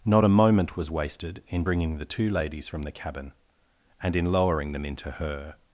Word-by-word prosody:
Not 110 -1 +6
a 105 - +7
moment 105 -3 +6
was 80 -3 -4
wasted 80 +3 -5
in 90 -2 -2
bringing 85 -3 0
the 75 - -8
two 110 +7 0
ladies 75 -6 -3
from 80 -3 -6
the 75 - -7
cabin, 70 0 -10 0.7
and 90 -1 -1
in 90 +1 +1
lowering 80 -6 +2
them 70 0 -6
into 70 -1 -8
her. 75 0 -7
85 Hz, 200 wpm, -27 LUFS, 75-95 Hz, 0.7 s, a